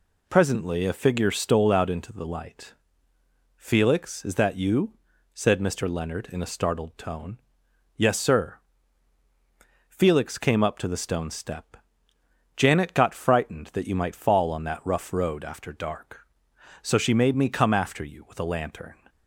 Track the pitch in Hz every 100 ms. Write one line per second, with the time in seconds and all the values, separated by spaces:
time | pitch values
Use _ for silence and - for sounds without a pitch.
0 | _ _ _ 185 151 113 90 87 92 -
1 | 135 120 104 - - 113 107 95 92 87
2 | - 98 82 82 82 - - _ _ _
3 | _ _ _ _ _ _ - 113 107 170
4 | - - - 95 101 92 92 117 220 _
5 | _ _ _ - 117 98 98 - 92 87
6 | 82 85 - 90 85 - 87 82 82 -
7 | - 80 85 113 _ _ _ _ _ -
8 | 107 101 - 127 78 - _ _ _ _
9 | _ _ _ _ _ _ _ _ _ -
10 | 190 160 113 - - 110 104 - 92 90
11 | - 85 80 - - 80 _ - _ _
12 | _ _ _ _ _ - 135 160 185 -
13 | 120 - - 123 - 80 - 101 95 92
14 | 87 - - 98 85 78 80 80 92 90
15 | - 92 87 76 76 76 - 73 80 78
16 | _ - _ _ _ _ - - - -
17 | - 113 127 131 131 - 117 104 90 -
18 | 76 76 - - 85 85 78 - - -
19 | _ _